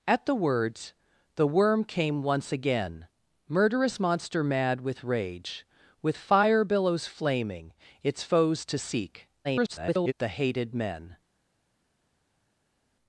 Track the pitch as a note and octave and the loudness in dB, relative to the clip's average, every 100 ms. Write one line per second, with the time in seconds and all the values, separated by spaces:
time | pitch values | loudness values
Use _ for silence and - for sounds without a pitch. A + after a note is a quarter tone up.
0 | - A#3+ - C4 D#3+ B2 A2+ - - _ | 0 0 0 0 0 2 0 -4 -18 _
1 | _ _ _ - D3 E3 G#3 A3 G#3+ F3+ | _ _ _ 0 2 4 4 2 0 0
2 | D#3 D3 C#3 C#3 - C#3 C3 A#2+ F#2 E2 | 0 0 0 0 0 -2 0 0 -2 -6
3 | E2+ _ _ _ - D#3+ G#3 B3+ C4 - | -16 _ _ _ -2 2 2 2 0 0
4 | F3+ E3+ - F3 D3 C3+ C3 B2+ C3 B2+ | 0 0 -2 -2 0 2 0 0 -4 -6
5 | B2 A#2+ F#2+ F2 - - - _ _ _ | -2 -2 -2 -8 -12 -14 -16 _ _ _
6 | D#3 D3+ - G3 G#3+ A3 G3+ G3+ F#3 E3+ | -4 -4 2 4 6 4 4 2 2 0
7 | - - D#3 B2+ A2 F2+ D#2+ _ - _ | -4 -4 0 0 -2 -6 -14 _ -20 _
8 | C#3+ - - E3+ D#3+ D#3+ - C#3+ - B2 | -4 -4 0 2 4 0 -4 -6 -4 -4
9 | F#2 - _ _ C#3+ C3+ A#3+ - E3+ F#3 | -4 -12 _ _ -2 0 -2 -2 -2 0
10 | F3 - A2+ F2+ C3+ B2+ A#2 A#2+ G#2+ E2 | 0 -2 -6 -2 -2 -2 -4 -2 -4 -4
11 | E2 F2+ _ _ _ _ _ _ _ _ | -12 -20 _ _ _ _ _ _ _ _
12 | _ _ _ _ _ _ _ _ _ _ | _ _ _ _ _ _ _ _ _ _